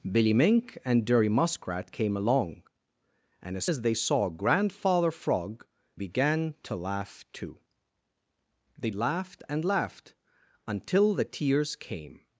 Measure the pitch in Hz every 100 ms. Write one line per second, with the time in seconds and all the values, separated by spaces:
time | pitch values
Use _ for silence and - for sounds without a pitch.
0 | 95 107 110 110 175 233 233 - 127 120
1 | 110 120 107 110 165 - - 90 - -
2 | 107 101 104 131 90 80 _ _ _ _
3 | _ _ _ _ 92 92 - 139 113 113
4 | - 139 98 82 104 165 208 - 190 180
5 | 170 156 - 104 87 113 - _ _ -
6 | 98 123 147 160 160 147 - 98 90 98
7 | 95 - - - 82 76 _ _ _ _
8 | _ _ _ _ _ _ _ - 117 98
9 | 120 170 185 - - 147 170 196 104 -
10 | - _ _ _ _ _ - 104 - 190
11 | 208 170 110 - 143 139 147 - - 90
12 | 73 - _